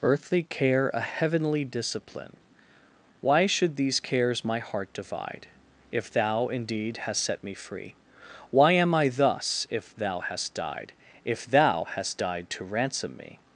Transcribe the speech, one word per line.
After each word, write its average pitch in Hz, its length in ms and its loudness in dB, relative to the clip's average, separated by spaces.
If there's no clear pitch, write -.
EARTHLY 160 460 2
CARE 131 460 2
A - 40 -2
HEAVENLY 156 640 0
DISCIPLINE - 720 -8
"Why 151 260 4
should 175 320 0
these 135 220 0
cares 123 440 0
my 113 140 -2
heart 104 380 -6
divide, - 500 -8
If 117 200 -4
Thou, 110 360 2
indeed, 113 580 -4
hast - 180 -4
set - 200 -4
me 101 100 -8
free? - 440 -12
Why 143 220 8
am 175 240 4
I 151 140 4
thus, - 600 0
if - 260 -6
Thou 95 260 -4
hast - 340 -8
died 73 380 -6
If 117 220 -4
Thou 117 480 6
hast - 240 -6
died 87 320 -4
to - 140 -8
ransom 101 520 -4
me?" - 260 -18